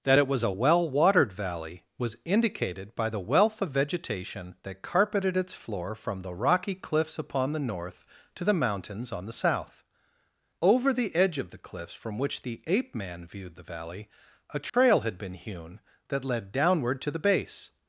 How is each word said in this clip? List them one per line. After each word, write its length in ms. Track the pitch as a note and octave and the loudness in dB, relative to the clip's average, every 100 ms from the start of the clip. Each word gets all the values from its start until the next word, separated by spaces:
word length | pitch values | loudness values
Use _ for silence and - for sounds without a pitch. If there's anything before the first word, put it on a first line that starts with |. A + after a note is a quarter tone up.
That 160 | - C#3 | 6 4
it 100 | C3+ | 6
was 160 | C3+ | 2
a 80 | A2 | 2
well 380 | F#2+ C3 F3 E3 | 2 4 4 2
watered 460 | C3+ E3+ G3 C3 | 4 6 6 2
valley 500 | F#2 F#2+ E2+ D#2+ F2 _ - | 0 -4 -4 -6 -10 _ -4
was 200 | A#2+ - | -4 -4
indicated 680 | D#3+ G#3 A3+ - G#2 F2+ G2+ | 0 2 2 -2 -4 -4 -8
by 160 | - A2 | -2 -2
the 160 | G#2 F2+ | -2 2
wealth 380 | D3 G#3+ - | 4 4 2
of 80 | F3 | -2
vegetation 800 | C3+ D3 F3 - F#2+ F#2 G2+ F2+ - | 0 0 -2 -4 -6 -4 -8 -10 -10
that 220 | G2 F#2 | -12 -10
carpeted 520 | - F3 G#3 G3+ F#3 F3+ | 0 2 2 2 0 0
its 200 | F3+ - | -2 -8
floor 400 | - G2+ F2 A2 | -6 -4 -4 -4
from 240 | - F#2+ | -4 -4
the 160 | F#2 F2+ | -6 0
rocky 400 | B2 F3+ G#3 F#3 | 2 2 0 -6
cliffs 420 | - D#3 D#3 - | 0 0 0 -4
upon 340 | - C3+ C3+ | -2 0 0
the 140 | D#3 C3 | 0 -2
north 400 | F#2 F2 - _ - _ | -2 -6 -10 _ -20 _
to 80 | - | -2
the 100 | F3+ | 0
mountains 600 | F#3 A#2+ G2+ - G2+ B2 | 2 2 0 -4 -8 -6
on 120 | F#2 | -6
the 140 | G2 - | -6 0
south. 460 | F3 A#2 - - _ _ _ _ _ _ _ _ | 0 0 -4 -18 _ _ _ _ _ _ _ _
Over 320 | F3+ B3 C4 | 4 6 4
the 220 | A#3+ A#3 | 0 0
edge 240 | E3 F#3+ D3 | 2 2 2
of 120 | G2+ | -6
the 60 | - | -10
cliffs 360 | - F2+ E2+ | -10 -10 -10
from 260 | - A2+ G#2+ | -8 -6 -2
which 240 | C#3 - | -2 -2
the 180 | B2 A#2 - | -6 -8 0
ape 260 | G3+ C4 | 0 0
man 320 | A#2 F#2+ F2 | -6 -6 -8
viewed 300 | F2 G2+ F#2 | -10 -10 -10
the 80 | D#2+ | -12
valley 460 | E2 E2 E2 F#2 G#2+ _ - _ _ | -10 -8 -8 -10 -12 _ -20 _ _
a 60 | C#3+ | -6
trail 420 | - B3 B3+ F#3 | -2 4 6 6
had 160 | G#2+ F#2 | 2 -4
been 180 | G2 | -8
hewn 440 | F2+ - F2+ E2 - _ _ _ | -8 -8 -8 -10 -14 _ _ _
that 160 | C#3 | -4
led 260 | C3 A#2+ G2+ | -2 -4 -2
downward 500 | C3 D#3+ F3+ A#2+ C3 | 0 2 2 0 -2
to 100 | D3+ | -4
the 80 | C#3 | -2
base. 520 | G3 E3+ F2+ - - _ | 2 2 0 -10 -12 _